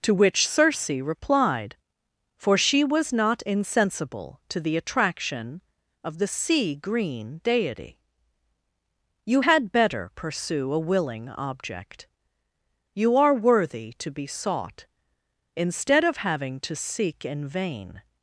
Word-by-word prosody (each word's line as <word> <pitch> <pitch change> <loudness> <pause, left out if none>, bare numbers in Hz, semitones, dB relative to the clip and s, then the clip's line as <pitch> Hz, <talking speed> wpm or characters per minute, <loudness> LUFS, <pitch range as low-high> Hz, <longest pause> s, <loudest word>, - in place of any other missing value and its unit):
To 215 - +4
which 200 -1 +5
Circe 310 - +3
replied, 160 - 0 0.6
for 200 -1 +3
she 285 +7 +5
was 300 -1 0
not 225 0 +1
insensible 200 - -2
to 185 - -4
the 160 -1 -2
attraction 165 - -2 0.4
of 160 -1 -8
the 205 +2 0
sea 235 - 0
green 150 - -5
deity, 235 -1 -2 1.3
"You 260 +5 +3
had 315 - +4
better 230 -3 +2
pursue 150 -3 -4
a 155 - +1
willing 160 -9 -2
object; 130 -9 -10 0.9
you 230 +5 +3
are 285 0 +6
worthy 175 - +2
to 160 - -7
be 140 0 -8
sought, - - -6 0.7
instead 225 - +3
of 335 -4 +1
having 135 -4 -4
to 160 - -6
seek 175 +1 -4
in 145 0 -6
vain. 140 - -7
185 Hz, 120 wpm, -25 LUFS, 145-235 Hz, 1.3 s, are